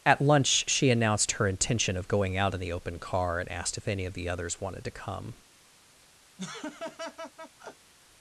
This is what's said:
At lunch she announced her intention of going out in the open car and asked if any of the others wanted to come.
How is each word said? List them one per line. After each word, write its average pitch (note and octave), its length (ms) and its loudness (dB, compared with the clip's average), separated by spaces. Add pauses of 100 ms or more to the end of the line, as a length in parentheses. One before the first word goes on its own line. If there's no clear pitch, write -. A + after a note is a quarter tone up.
At C#3 160 6
lunch C#3+ 480 4
she - 220 2
announced A2+ 440 4
her G#2+ 140 2
intention G2 480 0
of F2+ 120 -6
going F#2+ 280 2
out G2 200 2
in F#2 40 -6
the F2 140 -4
open F2 240 -6
car F2 420 -2
and F2+ 120 -6
asked F2 260 -4
if - 100 -8
any G2 180 -2
of F#2 80 -6
the F2 160 -6
others F2 320 -6
wanted F2+ 240 -8
to - 60 -6
come. G2+ 440 -10 (2750)